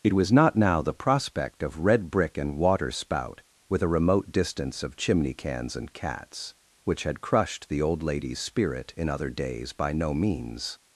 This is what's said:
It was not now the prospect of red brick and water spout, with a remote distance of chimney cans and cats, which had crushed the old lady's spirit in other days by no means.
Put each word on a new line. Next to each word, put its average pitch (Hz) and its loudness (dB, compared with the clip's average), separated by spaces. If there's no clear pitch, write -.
It 104 4
was 95 4
not 147 8
now 92 4
the 73 -2
prospect - -2
of 76 -6
red 98 4
brick 87 2
and 71 -2
water 87 2
spout, 64 -6
with 95 0
a 92 2
remote 85 2
distance 78 -2
of 67 -8
chimney 76 0
cans 62 -6
and 64 -10
cats, - -10
which 85 0
had 73 -4
crushed - 0
the 76 0
old 78 0
lady's 73 -4
spirit 69 -4
in 82 -2
other 69 -4
days 64 -6
by 73 -2
no 78 -2
means. 71 -4